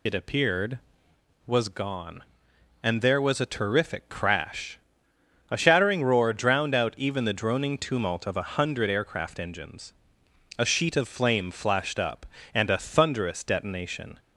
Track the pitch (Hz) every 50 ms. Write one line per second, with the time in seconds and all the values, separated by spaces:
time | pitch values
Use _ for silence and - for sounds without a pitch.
0 | _ 110 98 92 - - - 143 139 113 90 90 98 113 131 120 _ _ _ _
1 | _ _ _ _ _ _ _ _ _ - 120 123 113 104 92 - 101 101 98 90
2 | 85 85 82 - - _ _ _ _ _ _ _ _ _ _ _ - 117 113 113
3 | 113 127 135 139 139 139 131 - 131 - - - 107 101 113 156 160 - - -
4 | _ _ - - - 98 104 90 76 - - - - - - _ _ _ _ _
5 | _ _ _ _ _ _ _ _ _ _ 120 - - 165 165 175 202 202 202 175
6 | 139 127 127 120 117 113 110 101 120 123 131 143 151 147 135 123 117 110 - -
7 | 135 139 139 135 120 110 104 104 113 110 120 135 143 143 143 135 - - 135 123
8 | 110 104 87 87 - 101 90 92 87 - - - 147 151 147 120 113 101 98 101
9 | 104 - - 87 82 - - - 87 87 85 87 76 - - - - - _ _
10 | _ _ _ _ _ _ _ _ _ _ - - 120 - - - 170 165 - 151
11 | 123 - - - 127 120 117 104 92 90 87 - - 107 98 95 - - - -
12 | 92 78 60 _ - - - - - - - 113 107 95 98 92 - - - -
13 | 160 160 135 110 95 87 85 - - - 98 87 - 101 95 90 90 - - -
14 | - - - - _ _ _